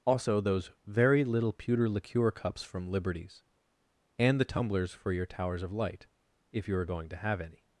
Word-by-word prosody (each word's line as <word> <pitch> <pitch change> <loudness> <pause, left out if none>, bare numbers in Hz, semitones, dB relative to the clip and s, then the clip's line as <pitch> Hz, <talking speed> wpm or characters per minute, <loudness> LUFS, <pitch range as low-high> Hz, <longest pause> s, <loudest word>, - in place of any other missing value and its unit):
Also 120 -5 +3
those 95 -2 0
very 125 +7 +6
little 115 -3 +1
pewter 120 +1 +2
liqueur 110 +2 +1
cups - - -6
from 90 -1 -8
Liberty's, 90 -3 -4 0.7
and 130 +3 +5
the 130 - +5
tumblers 100 -8 -1
for 100 - -4
your 90 0 -1
towers 90 0 -5
of 95 - -6
light, 105 -3 -4 0.4
if 105 -4 -5
you 100 - 0
are 90 -1 0
going 85 -2 -6
to 90 - -10
have 105 +1 -1
any. 80 0 -12
100 Hz, 185 wpm, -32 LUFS, 90-115 Hz, 0.7 s, very